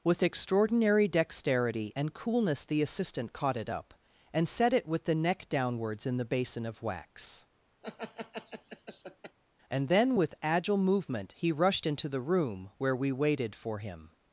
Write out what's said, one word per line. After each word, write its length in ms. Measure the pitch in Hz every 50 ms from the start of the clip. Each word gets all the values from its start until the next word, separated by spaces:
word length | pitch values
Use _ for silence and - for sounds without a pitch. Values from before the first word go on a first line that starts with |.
| _
With 200 | 170 175 - -
extraordinary 840 | 175 - - - - 190 196 214 214 226 233 226 208 208 214 208
dexterity 840 | 190 151 165 160 - - - - 147 131 123 123 120 113 113 107 104
and 200 | - 139 143 156
coolness 500 | - - - 233 220 247 220 180 143 -
the 180 | - - 151 151
assistant 520 | 151 - - - 185 - - 139 117 110
caught 240 | - - 147 135 127
it 120 | 117 104 -
up, 260 | 104 82 - _ - _ _ _ _ _ _ _
and 140 | - 156 170
set 260 | - - - 233 240
it 140 | 254 247 -
with 160 | 156 160 165
the 120 | _ - 160
neck 340 | 160 160 170 190 - - _
downwards 580 | - 139 127 123 120 117 113 110 107 107 -
in 100 | 131 123
the 140 | 123 123 117
basin 340 | 135 127 127 - - 123 117
of 160 | 113 110 -
wax, 640 | 117 110 95 82 - _ _ - - - - - _ _ _ _ _ _ _ _ - 233 - - 220 - - - 220 - - 226 - - 226 - _ _ 226 _ _ - - _ _ 185 - _ - 190 _ _ _ _ _ _ _ _
and 180 | - 135 139 131
then 300 | 175 196 240 262 254
with 180 | 208 165 - - _
agile 360 | - 151 160 180 170 202 208 196
movement 520 | 190 185 196 202 165 - 127 104 98 - -
he 160 | - - 170
rushed 340 | 156 139 175 190 190 - -
into 220 | 160 147 - - 147
the 120 | 135 131
room 500 | 123 147 185 185 156 123 101 92 92 101 _ _
where 160 | 135 131 131
we 160 | 123 139 139
waited 440 | 131 127 147 151 147 135 123 107 -
for 220 | - - 113 107
him. 380 | 101 107 104 87 80 78 78 _ _ _ _